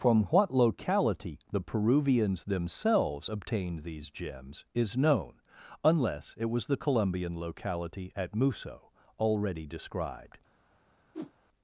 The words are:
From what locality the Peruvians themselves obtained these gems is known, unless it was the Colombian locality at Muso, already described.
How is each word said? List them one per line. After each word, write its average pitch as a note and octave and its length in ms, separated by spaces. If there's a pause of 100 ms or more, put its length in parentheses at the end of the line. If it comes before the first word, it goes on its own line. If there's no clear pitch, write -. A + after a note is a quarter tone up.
From A2+ 300
what F#3 200
locality B2 880 (120)
the G2+ 80
Peruvians A2+ 840
themselves F#2 840
obtained F#2+ 540
these D#2 300
gems C2+ 520 (120)
is A#2 200
known, B2+ 460 (420)
unless B2 540
it A2+ 140
was A#2 160
the C#3+ 100
Colombian F#2 580
locality E2+ 800
at F#2+ 220
Muso, - 560 (260)
already G#2 480
described. D2 720 (1300)